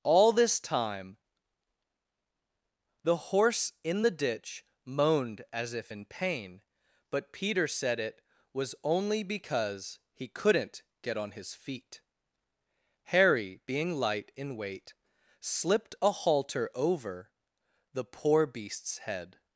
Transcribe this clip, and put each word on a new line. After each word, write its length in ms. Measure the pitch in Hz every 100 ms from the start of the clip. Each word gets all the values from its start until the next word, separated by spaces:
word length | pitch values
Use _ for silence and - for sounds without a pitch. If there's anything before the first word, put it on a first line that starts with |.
All 280 | 143 170 220
this 280 | 220 233 -
time 580 | - 143 113 98 95 101 _ _ _ _ _ _ _ _ _ _ _ _ _ _ _ _ _ _
the 120 | 156
horse 580 | 170 - 190 226 220 - _
in 200 | 160 196
the 100 | 233
ditch 520 | 156 135 110 - - _ _ -
moaned 580 | 139 151 156 123 104 -
as 220 | 117 120
if 200 | 117 -
in 140 | 104
pain, 560 | 104 - 185 147 95 95 _ _ _ _ _
but 200 | 139 -
Peter 360 | - 196 185 151
said 320 | - 131 117
it 220 | 110 - _ _ _
was 220 | 131 131 -
only 400 | 151 175 208 214
because 760 | 185 208 - 127 104 98 - - _
he 140 | _ 127
couldn't 560 | - 208 175 101 - _ _
get 140 | 123 107
on 140 | 104
his 220 | 101 92
feet. 480 | - - 131 _ - _ _ _ _ _ _ _ _ _ _
Harry, 560 | - 180 190 131 98 92
being 300 | - 135 170
light 360 | 156 113 107 -
in 220 | - 143 117
weight, 360 | 101 95 - - _ _ _ _
slipped 560 | - - 165 214 _ -
a 100 | 196
halter 580 | 190 175 147 135 135 113
over 580 | 123 151 175 110 90 110 _ _ _ _ _ _
the 100 | 131
poor 440 | 123 - 151 156 151
beast's 520 | 120 104 - - -
head. 380 | - 95 87 _ _